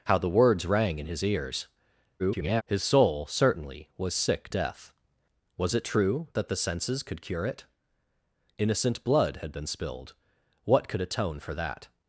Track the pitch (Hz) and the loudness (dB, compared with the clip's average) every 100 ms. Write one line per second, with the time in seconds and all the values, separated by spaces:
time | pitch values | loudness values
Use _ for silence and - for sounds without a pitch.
0 | - 95 90 92 123 95 87 101 107 76 | 4 2 4 6 6 4 2 2 2 -2
1 | 76 82 98 95 67 - - _ _ _ | -6 -4 -2 -2 -4 -10 -12 _ _ _
2 | _ _ 92 - 78 113 - 131 - 139 | _ _ -2 0 0 -2 0 -2 4 6
3 | 107 73 76 - 131 87 71 69 - - | 6 2 -6 2 2 2 -8 -12 -16 -6
4 | 92 - - 92 - 98 73 - - _ | -4 -2 0 -2 -2 -4 -4 -6 -20 _
5 | _ _ _ _ _ - 92 113 - 110 | _ _ _ _ _ -4 0 0 2 2
6 | 95 131 160 - - 95 - 87 - 135 | 2 0 -4 -6 -4 -4 -2 -4 -4 -4
7 | - 82 - 85 104 - - _ _ _ | -6 -10 -6 -4 -4 -6 -18 _ _ _
8 | _ _ _ _ _ - 107 104 123 117 | _ _ _ _ _ -2 0 2 0 -2
9 | - 147 87 - 78 73 76 - 78 64 | 2 2 2 -2 -8 -8 -8 -6 -8 -8
10 | 67 _ _ _ _ _ - 131 - 98 | -14 _ _ _ _ _ 2 2 2 -4
11 | 90 - 95 73 - 78 82 - - _ | -4 -2 -4 -4 -8 -6 -6 -8 -16 _